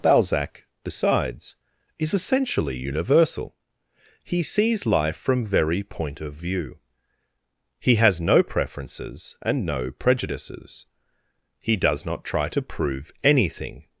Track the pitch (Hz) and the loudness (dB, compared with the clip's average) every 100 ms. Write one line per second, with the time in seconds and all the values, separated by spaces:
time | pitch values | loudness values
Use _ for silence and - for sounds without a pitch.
0 | 160 143 95 73 71 - _ _ 90 - | 6 4 4 0 -2 -10 _ _ -8 -2
1 | 202 120 67 60 - - _ _ _ _ | 0 2 0 -6 -14 -16 _ _ _ _
2 | 156 196 - 262 262 - 76 64 67 73 | -2 0 2 0 0 -2 -2 -4 -4 -4
3 | 95 151 165 - 53 _ _ _ _ _ | 2 4 4 -2 -8 _ _ _ _ _
4 | _ _ - 175 165 - 226 226 117 85 | _ _ -4 -2 0 2 2 0 2 2
5 | 78 - - 127 107 95 80 90 98 - | 2 0 0 0 2 2 2 0 -4 -6
6 | 78 71 78 73 87 92 69 - _ _ | -6 -4 -10 -6 -4 -4 -4 -12 _ _
7 | _ _ _ _ _ _ _ _ 131 110 | _ _ _ _ _ _ _ _ 2 6
8 | 113 82 85 143 - - 69 - 67 - | 4 4 4 4 4 -2 -2 -6 -10 -8
9 | 58 - - - 107 139 87 69 64 - | -8 -10 -14 -6 -2 -2 -2 -2 -4 0
10 | 120 131 78 67 - - - - - _ | 2 2 0 -6 -8 -12 -12 -16 -16 _
11 | _ _ _ _ _ _ - 107 80 73 | _ _ _ _ _ _ -2 2 2 2
12 | 85 80 - 82 76 143 131 - 76 67 | -2 -6 -2 -2 0 -2 -4 -2 -2 -2
13 | 71 _ 139 147 87 - 65 55 - _ | -8 _ 2 2 0 -4 -10 -10 -20 _